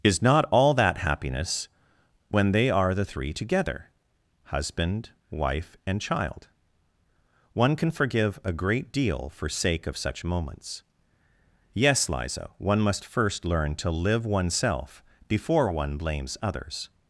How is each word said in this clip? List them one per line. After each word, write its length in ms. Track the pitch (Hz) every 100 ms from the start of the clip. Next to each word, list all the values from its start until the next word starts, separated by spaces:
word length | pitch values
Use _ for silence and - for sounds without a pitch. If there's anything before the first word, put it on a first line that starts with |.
Is 180 | 107 90
not 240 | 120 151 -
all 220 | 117 139
that 260 | 131 101 -
happiness 680 | 80 73 71 64 87 - - _ _ _ _ _ _
when 220 | 104 98
they 180 | 104 127
are 260 | 95 92
the 100 | 95
three 300 | 98 - 67
together, 560 | 76 110 185 120 67 - _ _ _ _ _
husband, 640 | - 71 73 - 85 104 - _ _
wife 460 | 78 69 71 - -
and 140 | - 98
child? 480 | - 165 90 - - _ _ _ _ _ _ _ _ _ _
One 220 | - 123
can 160 | 123 165
forgive 480 | - 135 113 107 95
a 80 | 95
great 400 | 80 92 117 -
deal 360 | 139 120 65 65
for 140 | - 78
sake 380 | - 92 82 -
of 100 | 80
such 260 | 71 -
moments. 600 | 85 87 76 - - - _ _ _ _ _ _ _ _ _
Yes, 340 | 101 143 135 -
Liza, 420 | 69 62 - - _
one 220 | 95 104
must 260 | 104 98
first 420 | - - 104 -
learn 300 | 85 85 73 76
to 140 | 87
live 360 | 82 92 113 113
oneself 760 | 101 90 - 123 69 - - _ _ _
before 420 | 107 - 165 113
one 260 | 80 71
blames 420 | 73 80 73 67 -
others 460 | 107 - - - - _